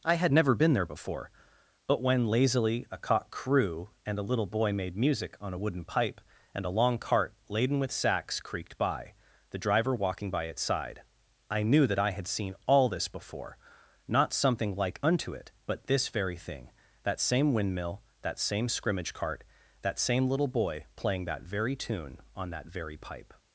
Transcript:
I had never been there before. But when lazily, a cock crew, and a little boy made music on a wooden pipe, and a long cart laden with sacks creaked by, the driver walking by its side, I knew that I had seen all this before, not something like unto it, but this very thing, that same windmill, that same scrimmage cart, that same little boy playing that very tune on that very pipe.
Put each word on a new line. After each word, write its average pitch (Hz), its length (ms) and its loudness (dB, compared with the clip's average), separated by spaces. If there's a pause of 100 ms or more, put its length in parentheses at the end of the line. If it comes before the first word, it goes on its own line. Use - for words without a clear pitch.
I 165 120 4
had 165 180 4
never 139 240 8
been 151 180 6
there 98 120 4
before. 78 460 -6 (540)
But 139 160 2
when 127 260 4
lazily, 117 640 2
a 92 80 -10
cock - 340 0
crew, 101 580 2 (160)
and 104 120 -2
a 101 60 -2
little 113 220 0
boy 107 260 0
made 92 240 -2
music 113 460 0
on 98 120 -6
a 90 60 -4
wooden 90 280 -4
pipe, - 360 -2 (320)
and 98 120 -4
a 90 100 -2
long 120 240 2
cart 104 340 2 (160)
laden 127 300 0
with 135 120 -2
sacks - 480 -2
creaked - 380 -10
by, 82 360 -2 (360)
the - 80 -8
driver 107 380 2
walking 98 340 -2
by 87 160 -2
its 82 160 -8
side, 73 400 -4 (480)
I 107 140 0
knew 131 240 6
that 98 120 2
I 101 120 2
had 95 160 -6
seen 95 280 -4 (120)
all 131 220 6
this 87 180 -2
before, - 500 -12 (500)
not 131 260 2
something 113 420 0
like 95 260 -2
unto 156 320 0
it, - 180 -12 (140)
but - 220 -4
this 135 220 0
very 92 280 -2
thing, 69 360 -12 (320)
that 101 160 -2
same 135 340 2
windmill, 92 480 -2 (180)
that - 180 -6
same 110 300 -2
scrimmage 98 460 -2
cart, 78 300 -6 (360)
that 95 200 -4
same 127 280 2
little 139 200 0
boy 92 380 -2 (100)
playing 95 280 -2
that 78 200 -6
very 107 320 -2
tune 78 420 -6 (180)
on 92 140 -6
that 78 160 -10
very 80 320 -8
pipe. - 340 -14 (220)